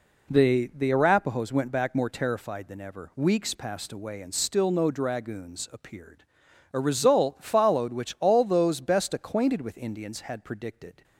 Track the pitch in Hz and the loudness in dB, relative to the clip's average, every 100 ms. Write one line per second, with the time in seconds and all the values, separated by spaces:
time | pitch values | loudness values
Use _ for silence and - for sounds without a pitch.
0 | _ _ _ 139 131 127 120 143 135 131 | _ _ _ 4 6 4 0 -4 0 4
1 | 160 196 143 120 110 135 123 131 127 135 | 4 4 2 -4 -2 -2 -2 -2 -2 -2
2 | 120 - 131 113 - 101 92 98 98 95 | -2 -2 -4 -4 -8 -10 -12 -14 -12 -14
3 | 85 - 151 214 - - 120 101 - 107 | -14 0 2 2 -2 -8 -8 -10 -10 -10
4 | 107 104 90 - - 202 190 175 160 139 | -10 -12 -8 -4 0 2 2 2 2 0
5 | 131 123 113 104 87 87 - - - 98 | -2 -2 -6 -10 -10 -12 -12 -14 -16 -18
6 | 80 - _ _ _ _ _ 131 139 127 | -18 -20 _ _ _ _ _ -2 0 4
7 | 143 269 139 - - 220 220 147 120 120 | 4 6 2 -4 0 4 4 2 -2 -4
8 | 120 - 175 226 226 180 170 139 131 190 | -8 -2 4 4 4 4 2 0 0 0
9 | - 156 - 214 262 226 117 - 120 107 | 0 -6 -4 0 0 0 -6 -8 -8 -8
10 | 104 113 - 113 - 110 113 _ 87 - | -10 -12 -10 -12 -10 -10 -10 _ -20 -20
11 | _ | _